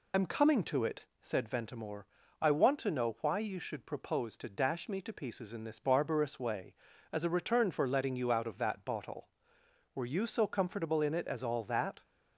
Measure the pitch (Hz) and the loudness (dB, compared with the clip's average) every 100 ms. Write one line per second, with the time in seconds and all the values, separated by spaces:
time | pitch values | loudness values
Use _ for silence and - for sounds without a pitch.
0 | _ 190 190 - 294 277 - 139 113 - | _ 0 0 4 6 6 2 0 0 -4
1 | - _ - 143 113 123 113 120 107 104 | -16 _ -2 -2 0 -4 -4 -6 -6 -8
2 | - _ _ _ 156 147 226 285 175 143 | -12 _ _ _ 2 6 4 4 -2 0
3 | 117 - 151 185 220 190 - 139 - 139 | 0 0 -2 -2 -4 -6 -6 -8 -6 -8
4 | - 151 113 - 113 101 135 170 - 190 | -2 -2 -2 -6 -10 0 0 0 -4 -6
5 | 208 - 131 - 101 113 110 - 139 131 | -6 -6 -8 -6 -8 -6 -8 -4 2 4
6 | 147 156 147 - 120 104 101 _ - - | 4 0 0 -2 -2 -2 -8 _ -20 -20
7 | _ 160 165 170 - 240 214 - 131 135 | _ -4 0 0 2 2 2 2 2 2
8 | 131 127 123 117 113 107 113 - - 110 | 0 0 2 2 0 -2 -2 -2 -4 -4
9 | - - - _ _ _ _ _ _ - | -6 -12 -14 _ _ _ _ _ _ -6
10 | 120 156 226 - 214 - 180 196 160 156 | -2 -2 0 0 0 2 0 -2 0 2
11 | 147 165 - 123 123 120 104 117 165 - | 2 0 -2 -2 0 -2 2 0 0 -4
12 | _ _ _ | _ _ _